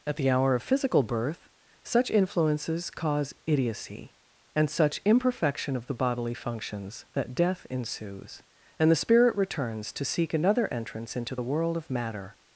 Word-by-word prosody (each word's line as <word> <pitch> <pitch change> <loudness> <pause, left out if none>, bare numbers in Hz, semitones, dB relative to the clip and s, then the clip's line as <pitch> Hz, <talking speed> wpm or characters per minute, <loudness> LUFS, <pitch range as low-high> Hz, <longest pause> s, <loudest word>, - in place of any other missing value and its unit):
At 150 - -1
the 135 -3 +1
hour 130 0 +4
of 120 - -2
physical 265 - +3
birth, 120 +8 -4 0.3
such 245 +2 +2
influences 165 -4 +1
cause 150 -3 -2
idiocy 130 -8 -2 0.4
and 155 -1 +3
such 150 -1 +2
imperfection 210 - +2
of 125 -1 -6
the - - -3
bodily 120 -1 -1
functions 110 -4 -7
that 125 - -4
death 180 +1 +1
ensues, 110 -6 -7 0.4
and 160 0 +6
the 165 - +7
spirit 235 +7 +5
returns 125 - -2
to 140 - -4
seek 165 +2 0
another 200 +8 +2
entrance 115 -1 -6
into 125 +1 -4
the 125 -1 -4
world 165 +6 -1
of 165 - -7
matter. 115 -6 -5
145 Hz, 160 wpm, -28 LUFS, 120-165 Hz, 0.4 s, the